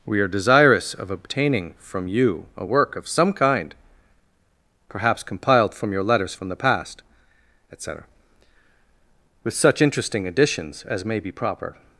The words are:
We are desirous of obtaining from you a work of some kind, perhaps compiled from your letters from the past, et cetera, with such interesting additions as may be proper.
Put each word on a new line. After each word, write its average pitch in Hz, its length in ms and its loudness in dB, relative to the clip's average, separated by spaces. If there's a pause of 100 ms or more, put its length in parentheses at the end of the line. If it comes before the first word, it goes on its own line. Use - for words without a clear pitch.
We 107 140 0
are 101 80 2
desirous 110 640 4
of 98 180 -10
obtaining 101 640 -4
from 92 320 -8
you 101 380 0 (120)
a - 80 -8
work 127 340 0
of - 120 -10
some 180 240 2
kind, 135 420 0 (1120)
perhaps 113 340 -2
compiled 113 520 2
from 104 180 -6
your 95 120 -2
letters 101 300 0
from 95 160 -10
the 90 60 -6
past, 117 460 -2 (720)
et - 100 -18
cetera, 78 220 -12 (1400)
with 113 120 -4
such - 260 4
interesting 120 460 0
additions 90 600 -2
as 95 160 -4
may 110 160 -4
be 95 120 -10
proper. - 440 -6 (240)